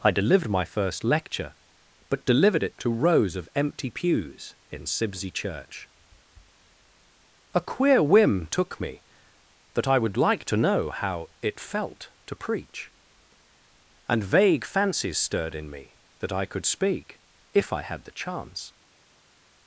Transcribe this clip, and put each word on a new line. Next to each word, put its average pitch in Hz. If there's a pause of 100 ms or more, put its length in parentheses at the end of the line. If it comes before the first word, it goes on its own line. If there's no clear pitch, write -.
I 110
delivered 113
my 92
first 95
lecture, 113 (560)
but -
delivered 160
it -
to 120
rows 117
of 87
empty 143
pews 107 (140)
in 76
Sibsey 95
Church. - (1600)
A 180
queer 262
whim 143
took -
me 73 (720)
that 117
I 135
would 110
like 175
to -
know 117
how 87 (120)
"it 107
felt" - (160)
to -
preach, - (1160)
and 117
vague 156
fancies 190
stirred 82
in 78
me 71 (240)
that -
I 95
could 95
speak - (340)
if -
I 76
had 76
the -
chance. - (960)